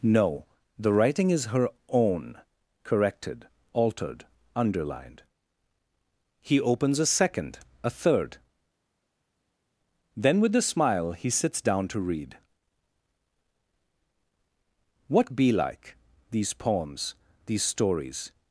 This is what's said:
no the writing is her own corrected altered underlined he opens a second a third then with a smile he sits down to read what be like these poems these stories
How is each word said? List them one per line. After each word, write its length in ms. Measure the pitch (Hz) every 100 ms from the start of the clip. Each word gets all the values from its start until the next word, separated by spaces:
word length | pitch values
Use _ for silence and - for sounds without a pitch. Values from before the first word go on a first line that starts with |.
no 440 | 113 110 92 73 - _ _ -
the 140 | 107
writing 360 | 101 117 147 185
is 240 | 165 113
her 160 | 127 123 _ _
own 520 | 127 110 87 60 60 _ _ _ _
corrected 640 | - 107 101 - - 60 - _ _
altered 540 | 117 117 - 73 62 - _ _
underlined 680 | 120 113 92 73 64 64 62 _ _ _ _ _ _ _ _ _ _ _ _
he 180 | - 139
opens 380 | 120 123 139 143
a 80 |
second 540 | 156 - 185 - 69 - - _
a 80 | 120
third 460 | - 175 120 67 - _ _ _ _ _ _ _ _ _ _ _ _ _ _ _ _ _ -
then 240 | 131 185
with 140 | 220
a 80 | 240
smile 520 | - - 143 95 85
he 160 | 87 123
sits 320 | - 160 -
down 260 | 113 98 95
to 100 | 110
read 380 | 90 80 67 - _ _ _ _ _ _ _ _ _ _ _ _ _ _ _ _ _ _ _ _ _ _ _ _ _ _ _
what 240 | 170 247
be 240 | 123 131
like 460 | 104 67 - - _ _ _ _
these 240 | 110 101
poems 640 | - 120 98 76 69 - - _ _ -
these 180 | 107
stories 680 | - - 104 85 67 - - _ _